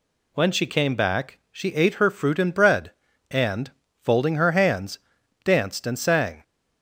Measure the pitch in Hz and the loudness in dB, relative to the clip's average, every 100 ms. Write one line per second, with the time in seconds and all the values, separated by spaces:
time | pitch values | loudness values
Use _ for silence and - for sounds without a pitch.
0 | _ _ _ - 180 - 156 160 143 117 | _ _ _ -2 0 0 -2 -2 -2 0
1 | 98 98 135 _ _ - 190 156 185 - | 0 0 -6 _ _ -10 -6 0 0 2
2 | 202 196 143 156 180 175 202 113 80 _ | -2 0 -2 0 -2 4 4 4 -4 _
3 | _ _ _ 135 117 98 135 _ _ _ | _ _ _ -2 -2 -2 -8 _ _ _
4 | - 120 147 151 170 170 190 98 98 - | 0 2 2 0 0 2 2 0 -6 -14
5 | _ _ _ _ - 175 98 - 120 127 | _ _ _ _ 0 0 0 -6 -6 -4
6 | - 165 104 78 _ _ _ _ | 0 0 0 -8 _ _ _ _